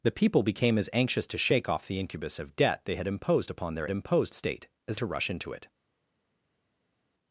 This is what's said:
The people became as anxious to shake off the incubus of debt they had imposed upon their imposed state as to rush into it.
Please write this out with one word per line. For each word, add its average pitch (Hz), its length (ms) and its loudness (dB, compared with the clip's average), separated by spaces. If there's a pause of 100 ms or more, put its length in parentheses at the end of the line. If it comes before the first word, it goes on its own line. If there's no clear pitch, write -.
The 113 80 4
people 208 300 4
became 110 380 4
as 98 140 0
anxious 120 340 2
to 110 100 -6
shake - 320 2
off 80 180 -2
the 95 120 -2
incubus 80 400 -6
of 73 160 -10
debt 127 300 2
they 92 100 0
had 87 120 -4
imposed 101 440 0
upon 85 240 -6
their 78 160 -2
imposed 101 440 0
state - 340 -6 (200)
as 113 100 -4
to 120 100 -2
rush 80 240 -4
into 85 220 -6
it. - 160 -12 (1600)